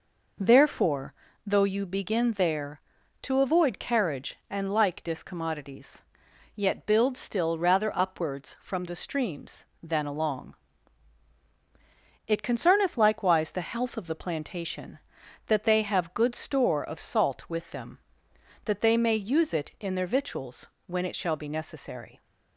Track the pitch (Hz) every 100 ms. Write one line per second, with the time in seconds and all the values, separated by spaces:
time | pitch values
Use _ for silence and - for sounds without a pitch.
0 | _ _ _ - 190 247 294 - 180 139
1 | 139 _ _ _ 202 202 202 196 190 196
2 | 190 220 240 214 175 156 143 147 _ _
3 | _ _ - 262 262 330 302 196 - 233
4 | 185 135 - - _ 202 196 208 202 -
5 | - 160 - 175 165 156 139 127 135 -
6 | _ _ _ _ - - 196 156 - 214
7 | 254 254 - 202 165 165 175 190 214 -
8 | 190 - 160 139 - - - 185 175 175
9 | - 277 233 147 - - - _ 156 160
10 | 147 147 160 131 - - _ _ _ _
11 | _ _ _ _ _ _ _ _ _ _
12 | _ _ - 208 - 240 349 403 392 -
13 | 214 220 190 165 160 - 170 240 247 -
14 | 165 160 185 165 156 180 165 - 135 160
15 | _ _ - - - 214 220 220 208 196
16 | 170 - 240 - - 277 233 147 - -
17 | - 226 156 - - 165 - 139 120 131
18 | _ _ _ _ _ - - 202 226 233
19 | 233 220 196 294 330 156 - _ 202 185
20 | 180 247 277 151 131 - - _ - 175
21 | 180 - 175 151 147 156 156 156 - 127
22 | 110 - _ _ _